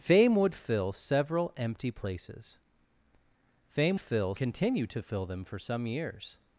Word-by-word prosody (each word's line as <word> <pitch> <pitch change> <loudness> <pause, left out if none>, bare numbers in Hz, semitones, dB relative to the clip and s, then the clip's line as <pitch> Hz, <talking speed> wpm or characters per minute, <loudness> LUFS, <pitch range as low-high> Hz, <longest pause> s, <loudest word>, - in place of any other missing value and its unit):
Fame 220 +7 +8
would 195 -3 +4
fill 100 -5 -1
several 145 - +1
empty 120 +1 -3
places. 95 -6 -9 1.1
Fame 170 +7 +2
fill 105 - -1
continue 190 - 0
to 115 - -7
fill 100 -4 -4
them 95 0 -8
for 105 - -9
some 120 +5 -3
years. 115 -4 -6
120 Hz, 135 wpm, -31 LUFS, 100-170 Hz, 1.1 s, Fame